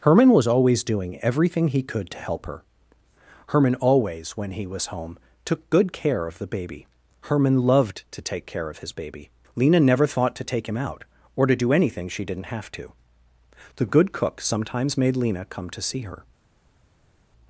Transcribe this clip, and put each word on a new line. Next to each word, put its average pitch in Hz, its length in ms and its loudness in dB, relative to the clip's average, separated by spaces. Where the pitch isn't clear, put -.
Herman 220 300 8
was 139 160 6
always 123 360 4
doing 95 360 -4
everything 160 480 0
he 131 160 0
could 104 260 -8
to - 80 -12
help - 300 -6
her. 73 180 -12
Herman 135 280 4
always, 110 640 0
when 101 160 -6
he 98 120 -6
was 92 300 -8
home, 85 240 -10
took - 260 -4
good 185 220 2
care 110 340 -2
of 82 140 -8
the 101 80 -6
baby. 87 400 -8
Herman 135 400 2
loved 127 400 2
to - 80 -12
take - 240 -8
care 82 240 -8
of - 100 -12
his - 140 -12
baby. 76 400 -12
Lena 151 240 4
never 131 260 4
thought 127 300 -2
to 127 80 -8
take 117 240 -4
him 113 100 -6
out 117 260 -8
or 135 120 2
to 131 80 4
do 120 160 0
anything 123 360 0
she 98 160 -8
didn't 95 300 -8
have 110 180 -10
to. - 200 -16
The 117 100 -2
good 170 260 2
cook - 300 -6
sometimes 120 560 -4
made 131 180 0
Lena 107 300 -4
come 90 240 -12
to 98 120 -12
see - 180 -8
her. 98 260 -14